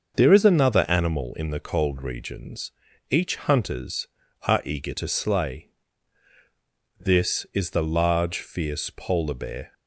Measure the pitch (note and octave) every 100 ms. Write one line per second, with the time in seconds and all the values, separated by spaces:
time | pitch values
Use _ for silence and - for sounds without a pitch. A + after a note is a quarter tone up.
0 | _ - B2+ G3+ G#3 E3+ C3 G#2 - F2
1 | E2+ D#2 A#1+ - D#2 D2+ - E2+ D2+ C2+
2 | C2 A#1+ - A#1 - - - _ _ _
3 | _ C#3+ F3+ - - C#3 - B1+ B1+ -
4 | - _ _ _ - A2 - D2 - C2
5 | D#2 - - G2 D2 C2+ _ _ _ _
6 | _ _ _ _ _ _ _ _ _ _
7 | F#2+ F2+ F2 - - G2+ F2+ F2 D#2+ E2
8 | E2+ E2+ F2 - - - D2+ D2 - -
9 | - F2+ D#2 B1+ A#1+ B1 - _